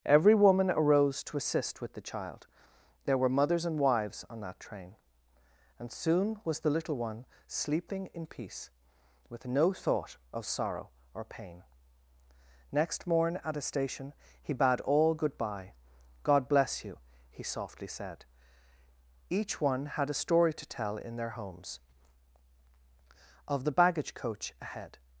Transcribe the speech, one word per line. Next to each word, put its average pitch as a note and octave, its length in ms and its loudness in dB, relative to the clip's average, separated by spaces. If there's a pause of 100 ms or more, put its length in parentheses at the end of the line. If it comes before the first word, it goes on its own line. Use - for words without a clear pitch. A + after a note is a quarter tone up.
Every D#3+ 280 8
woman F#3+ 380 6
arose D3 540 4
to - 120 -8
assist - 420 -4
with A#2 140 -8
the - 160 -12
child; F#2+ 380 -8 (580)
There C3+ 140 2
were B2+ 100 4
mothers D3 360 2
and D#3+ 120 -2
wives B2 540 0
on A#2 80 -10
that F#2+ 200 -10
train. G2 360 -14 (800)
And A#2+ 140 -10
soon G3 520 0
was D#3 180 -4
the D#3 100 2
little D#3 260 -2
one A#2 280 -6 (200)
sleeping F3 640 -4
in E3 140 -8
peace, - 460 -14 (580)
With - 160 -12
no C#3+ 280 2
thought - 440 -2 (160)
of A2+ 140 -6
sorrow G2 420 -4 (240)
or A2+ 100 -8
pain. F2 380 -12 (1120)
Next - 340 -2
morn E3 380 2
at D3+ 140 -4
a C#3+ 40 -4
station C3+ 540 -4 (260)
he - 120 -4
bade B2+ 280 2
all D#3 320 4
goodbye, G#2+ 600 -4 (480)
"God C#3 260 4
bless C#3 340 2
you," G2 160 -10 (300)
he - 140 -14
softly - 440 -8
said, F#2+ 380 -10 (1040)
Each G3+ 320 -2
one C#3 240 0 (120)
had C#3 120 0
a D3 140 -4
story E3+ 300 4
to - 120 -12
tell G#2+ 320 -4
in A#2 180 -8
their A#2 220 -6
homes F#2 420 -10 (1700)
Of C3+ 180 -2
the C#3 120 0
baggage F3 380 4
coach - 440 -6
ahead. G2+ 380 -12 (240)